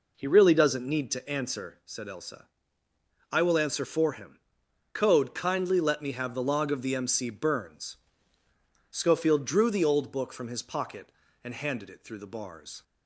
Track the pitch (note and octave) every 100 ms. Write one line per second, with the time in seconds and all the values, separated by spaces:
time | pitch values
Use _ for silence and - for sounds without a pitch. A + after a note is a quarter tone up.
0 | _ _ C#3 F#3 F#3+ D#3+ D3+ B2 B2+ D3+
1 | C3 B2+ - C#3+ A#2+ G#2+ F2+ - - -
2 | G2+ F#2 - - - _ _ _ _ _
3 | _ _ _ D#3 F3 D#3+ D3+ - C3 D#3+
4 | D#3+ B2 F#2+ _ _ _ _ _ _ -
5 | G#3+ D#3+ B2 - F3 F#3 F3+ F#3 D3+ D3
6 | C#3+ B2 B2+ A#2+ B2+ D3 D3+ C#3 C3 C3
7 | B2+ - B2 G#2 D#3 C#3 F2 D2+ - -
8 | _ _ _ _ _ _ _ _ _ -
9 | E3+ D#3+ D#3+ D3+ B2+ E3 A#3 G3+ D3+ D3
10 | B2+ C3+ B2+ - A#2+ A#2+ - D#3 B2+ G2+
11 | - _ _ _ B2 A#2 D3 B2 F#2+ F2
12 | - A2 G2+ A2+ G2+ D#2+ D2+ - _ _